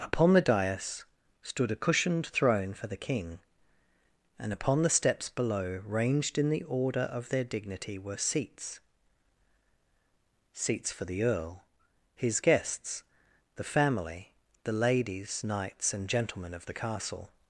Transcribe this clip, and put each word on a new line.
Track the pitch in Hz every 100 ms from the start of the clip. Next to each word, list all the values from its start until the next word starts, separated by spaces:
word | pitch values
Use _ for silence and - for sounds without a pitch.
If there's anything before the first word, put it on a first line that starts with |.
Upon | - - 165
the | 185
dais | - 104 95 95 - - - _ _ _
stood | - - 120
a |
cushioned | 110 - 160 180 170
throne | - - 131 107 95
for | 98 104
the | 98
King, | - 127 82 85 _ _ _ _ _ _ _ _ _ -
and | 110
upon | 98 - 143
the | 160 -
steps | 135 - -
below, | - 120 101 92 92
ranged | 104 107 120 143 139 -
in | 147
the | 156
order | 175 131 131 127
of | 123 120 120
their | 131
dignity, | 123 110 101 92 - 98
were | 101 101
seats | - 156 117 - - - _ _ _ _ _ _ _ _ _ _ _ _ _ _ _ _ _
seats | - - 113 -
for | -
the | 90 92
Earl, | 117 98 82 90 _ _ _ _ _ -
his | 120 110
guests, | - 143 - - - - _ _ _ _ _ -
the |
family, | - 151 147 113 82 87 98 _ _ _ -
the |
ladies, | 110 120 127 110 95 101 -
knights, | 107 104 98 - -
and | 104 98
gentlemen | 120 113 98 87
of | 85 -
the |
castle. | - 117 107 - 87 90 _